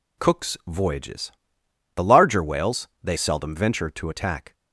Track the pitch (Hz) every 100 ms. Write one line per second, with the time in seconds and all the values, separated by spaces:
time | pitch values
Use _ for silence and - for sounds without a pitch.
0 | _ _ - 170 - - - 82 95 71
1 | - - - _ _ _ _ _ _ -
2 | 90 135 190 101 76 73 95 123 - _
3 | 90 82 - 78 73 78 110 - 80 -
4 | 82 - 98 98 - _ _